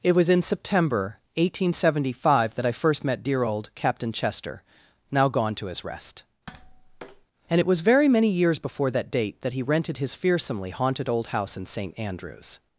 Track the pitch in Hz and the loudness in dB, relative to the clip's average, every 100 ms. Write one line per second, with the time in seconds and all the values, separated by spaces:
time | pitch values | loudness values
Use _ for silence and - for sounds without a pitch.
0 | 180 175 170 180 - 190 - 196 165 113 | 4 4 4 4 2 -4 0 0 2 0
1 | 95 - _ - 180 - 180 165 170 151 | -2 -8 _ -2 -2 0 -2 2 0 2
2 | 131 120 160 135 113 - 120 120 160 147 | -4 0 2 2 2 0 -2 0 0 0
3 | 139 123 120 135 117 107 107 - 139 - | -2 -4 -2 0 0 -2 -8 -2 -2 -2
4 | 117 107 113 - - 71 _ _ _ _ | -6 -2 -4 -4 -10 -14 _ _ _ _
5 | _ 139 135 127 110 104 101 87 - - | _ 0 2 2 -2 -4 -8 -8 -8 -10
6 | - - _ _ - - - - - - | -14 -18 _ _ -20 -20 -20 -20 -20 -20
7 | - - _ _ _ 170 175 180 170 262 | -20 -20 _ _ _ 2 4 2 4 6
8 | 294 233 226 180 175 160 - - 135 120 | 6 6 4 4 2 2 -4 -2 0 0
9 | - 131 107 - 127 127 123 156 160 143 | 0 -2 -2 -4 -6 -4 0 0 0 -4
10 | 135 - 185 175 - 107 92 90 131 131 | -6 -2 0 0 -2 -6 -6 -2 -2 0
11 | 127 117 113 113 98 - 92 - 98 - | -2 -2 -2 -4 -4 -8 -10 -8 -8 -6
12 | 107 92 85 53 - - _ | -6 -6 -10 -14 -18 -20 _